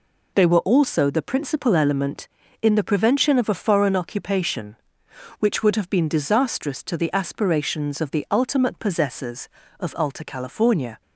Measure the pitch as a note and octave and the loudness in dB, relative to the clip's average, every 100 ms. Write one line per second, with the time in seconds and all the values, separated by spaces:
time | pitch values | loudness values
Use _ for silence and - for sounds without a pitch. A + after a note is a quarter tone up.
0 | _ _ _ - F3 E3+ - C4 C#4+ - | _ _ _ 2 4 4 4 4 4 2
1 | C#3+ D3 - C4 - D4 C4 E3+ C#3+ C#3 | 2 0 -2 -4 -2 -2 2 4 4 2
2 | C#3 - - _ _ _ A3+ G#3+ F#3 G3+ | -2 -4 -14 _ _ _ 2 2 0 0
3 | A3+ C#4 - C4 A3+ G3 - G3+ G3+ F#3+ | 2 2 2 2 0 -2 2 2 2 0
4 | E3+ G#3 - G3 E3+ - G#2 A2+ _ _ | -2 -8 -2 -2 -2 -6 -10 -16 _ _
5 | _ - - - G#3 - G#3+ G#3+ F#3 F#3+ | _ -20 -20 -2 -2 2 0 0 0 0
6 | D#3+ D#3 C#3+ G#3+ C4+ - D3+ B2+ - D#3+ | 2 0 2 0 0 -2 -6 -6 -8 -4
7 | E3 G3 F3+ - G3 D#3 - D#3 D3 C#3 | -2 -2 -6 -2 0 0 0 -4 -4 -4
8 | D3 D3+ - G#3+ B3+ C4+ B3 - G#3 E3+ | -2 -4 0 0 0 0 0 0 -4 0
9 | C#3 - B2 A#2+ - _ _ _ F3+ - | -2 -2 -8 -8 -16 _ _ _ -6 -2
10 | D3 - D3+ C3 B2+ - A#3 G3 A#2+ A2 | -4 -4 -10 -8 -10 0 2 2 -2 -10
11 | _ | _